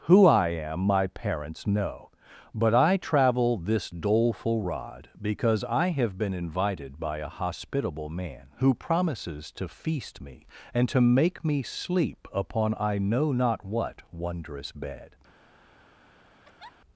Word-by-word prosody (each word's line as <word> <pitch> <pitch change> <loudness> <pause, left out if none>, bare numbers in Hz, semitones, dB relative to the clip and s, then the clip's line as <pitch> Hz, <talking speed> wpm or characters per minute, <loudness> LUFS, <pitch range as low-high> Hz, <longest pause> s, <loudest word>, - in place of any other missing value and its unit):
"Who 190 +5 +10
I 125 - +7
am 80 -1 -4
my 95 0 +3
parents 90 -6 -6
know; 100 0 -2 0.5
but 110 0 +3
I 160 +10 +6
travel 125 -7 +3
this 105 +2 -2
doleful 110 +4 +1
rod 90 -3 -7
because 105 +1 0
I 175 +3 +1
have 120 - -1
been 100 -2 -1
invited 85 -4 -3
by 75 -1 -3
a 75 -1 -6
hospitable 90 - -4
man, 80 -5 -8
who 135 0 +5
promises 125 - -2
to - - -6
feast 155 -8 -6
me 70 -2 -16 0.3
and 120 +1 +3
to 130 -3 +3
make 135 +10 +4
me 145 -4 0
sleep 175 - -2
upon 110 +2 -1
I 105 -1 0
know 120 +9 +1
not 120 -4 +1
what 115 +4 -4
wondrous 85 -4 -7
bed." - - -11
105 Hz, 135 wpm, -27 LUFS, 85-125 Hz, 0.5 s, Who